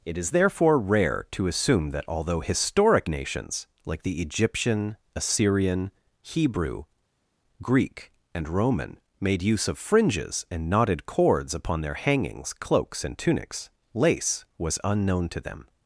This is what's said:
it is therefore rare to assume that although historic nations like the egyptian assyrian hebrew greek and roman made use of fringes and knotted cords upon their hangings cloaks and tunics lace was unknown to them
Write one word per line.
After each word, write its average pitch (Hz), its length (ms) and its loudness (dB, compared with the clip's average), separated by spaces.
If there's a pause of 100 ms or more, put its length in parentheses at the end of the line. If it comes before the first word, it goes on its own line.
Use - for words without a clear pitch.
it 85 120 -6
is 85 140 -4
therefore 165 480 4
rare 92 520 2
to 95 160 -2
assume 82 440 2
that 73 160 -6
although 82 320 -4
historic 165 680 2
nations 69 600 -6 (180)
like 82 180 -6
the 87 180 -4
egyptian 104 760 -2 (200)
assyrian 95 760 2 (320)
hebrew 87 600 -2 (800)
greek - 500 0 (220)
and 80 140 -4
roman 85 500 0 (200)
made 98 220 0
use 104 260 2
of 80 120 -4
fringes 165 720 0
and 80 180 -4
knotted 101 380 2
cords 82 480 2
upon 80 260 -2
their 73 140 -4
hangings 82 580 -2
cloaks - 500 -2
and 71 140 -6
tunics - 540 -4 (240)
lace - 500 0 (140)
was 82 260 -2
unknown 95 440 0
to - 120 -6
them - 260 -12 (180)